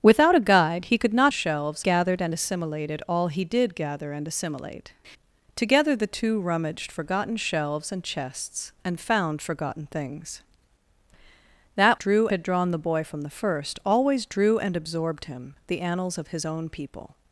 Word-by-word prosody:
Without 300 +11 +9
a 340 - +8
guide 180 - +5
he 235 - +4
could 235 0 +1
not 265 +4 +6
shelves 150 - -2
gathered 180 0 +2
and 165 -2 -1
assimilated 155 -3 -3
all 175 0 +1
he 190 +4 -3
did 235 0 0
gather 145 -2 -6
and 150 0 -7
assimilate. 160 -3 -7 0.6
Together 285 +5 +5
the 215 -4 -1
two 220 +2 -1
rummaged 165 -4 -3
forgotten 195 +7 -3
shelves 150 -6 -2
and 185 -2 -5
chests, 135 -5 -6
and 175 -2 -3
found 165 -7 0
forgotten 155 -2 -6
things. 150 +1 -8 1.3
That 215 +4 +7
drew 215 +2 +3
had 195 -5 -1
drawn 180 0 0
the 165 - -2
boy 160 0 -1
from 150 -1 -9
the 145 - -8
first 145 -3 -3
always 250 +4 +3
drew 215 +2 +3
and 200 -3 -3
absorbed 165 -1 -4
him 125 -2 -13
the 180 - -3
annals 180 0 -3
of 165 -3 -8
his 165 -1 -5
own 160 +1 -5
people. 145 -3 -13
175 Hz, 165 wpm, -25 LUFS, 155-205 Hz, 1.3 s, Without